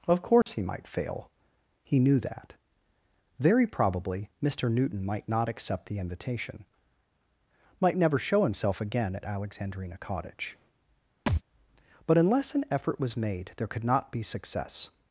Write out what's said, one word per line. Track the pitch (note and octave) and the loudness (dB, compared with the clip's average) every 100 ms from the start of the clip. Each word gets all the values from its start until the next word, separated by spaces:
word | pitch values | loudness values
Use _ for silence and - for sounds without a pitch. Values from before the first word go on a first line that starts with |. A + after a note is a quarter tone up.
| - | 2
Of | F3+ | 2
course | - A#3 - | 6 4 4
he | - | -2
might | F#2 F#2 - | -2 -4 -6
fail. | - D2+ - - _ _ _ _ _ | -4 -4 -6 -12 _ _ _ _ _
He | _ C#3 | _ 4
knew | B2+ C#3 | 6 4
that. | - - - - _ _ _ _ _ _ _ - | 0 -10 -16 -20 _ _ _ _ _ _ _ 2
Very | C#3 A#3+ A#3+ | 4 4 2
probably | - G#2 F#2 F#2 F#2+ G#2 _ | 2 2 2 -4 -6 -8 _
Mister | D3 - B2 | -2 0 0
Newton | A#2 C3+ G2+ | 2 0 -2
might | G2 G#2 - | -4 -4 -2
not | A2 A#2 | 0 0
accept | A2 - G2 - | -4 -4 -4 -4
the | G#2 | -6
invitation, | F2+ F2+ - A#2+ - - - _ _ _ _ _ _ _ _ _ _ _ | -4 -6 -6 -6 -8 -12 -20 _ _ _ _ _ _ _ _ _ _ _
might | F#3 F#3 | 0 4
never | E3 C#3 | 2 2
show | - G3+ | 2 2
himself | D3 G2 G#2 F#2+ | 2 2 -2 -2
again | G#2 B2 G2+ | -2 -2 -2
at | F#2 | -4
Alexandrina | - G2+ G2+ - G2 F#2+ F2+ F2 | -6 -6 -6 -8 -8 -8 -10 -10
Cottage; | - F#2 C#2+ - - - _ _ _ _ _ _ - - _ _ _ _ _ _ - | -6 -6 -6 -12 -12 -12 _ _ _ _ _ _ 0 0 _ _ _ _ _ _ 4
but | E3 | 4
unless | E3+ C4 - | 6 2 0
an | C#4+ C#4 | -4 -2
effort | C#3 - - | -2 -2 -2
was | B2+ A2+ | -2 -2
made | G#2+ F#2 F#2 - | -2 -4 -8 -8
there | A2 | -6
could | A2 | -2
not | A#2 C3 - | 2 0 0
be | A#2+ | -6
success. | A2 A2+ - - - - - _ _ | -4 -6 -4 -6 -4 -8 -8 _ _